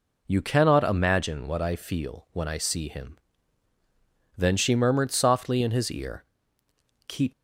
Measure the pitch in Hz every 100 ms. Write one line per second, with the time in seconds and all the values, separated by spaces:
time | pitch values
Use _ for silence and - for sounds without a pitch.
0 | _ _ - 95 - 143 156 147 - 95
1 | 90 92 85 76 65 82 85 87 - 87
2 | 69 - _ 87 80 78 - 85 76 76
3 | 65 - _ _ _ _ _ _ _ _
4 | _ _ _ - 110 98 - 120 120 139
5 | 131 - 127 127 - 127 117 123 113 -
6 | 67 80 _ _ _ _ _ _ _ _
7 | - - 135 _